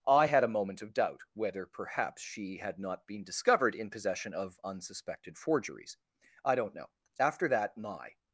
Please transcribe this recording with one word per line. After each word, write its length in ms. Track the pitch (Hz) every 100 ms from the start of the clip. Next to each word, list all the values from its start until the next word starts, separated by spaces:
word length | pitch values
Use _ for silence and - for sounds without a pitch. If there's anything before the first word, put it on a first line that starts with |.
| -
I 180 | 143
had 220 | 151 143 120
a 80 |
moment 280 | 107 98 95
of 120 | 107
doubt 280 | 110 98 69 -
whether 320 | 104 107 95 87
perhaps 560 | - 101 - 110 -
she 360 | - - 95 92
had 220 | 101 95
not 260 | 95 92 -
been 180 | 104
discovered 520 | 95 - - 240 120 98
in 140 | 107
possession 440 | 110 98 90 107
of 260 | 85 95 92
unsuspected 760 | 95 95 - 98 - - - 80
forgeries. 600 | - 151 - 62 - - _ _ _ _
I 120 | 120 127
don't 200 | 104 78
know. 120 | - _ _ -
After 280 | 139 - 165
that 280 | 117 104 -
my 420 | 107 71 58 _ _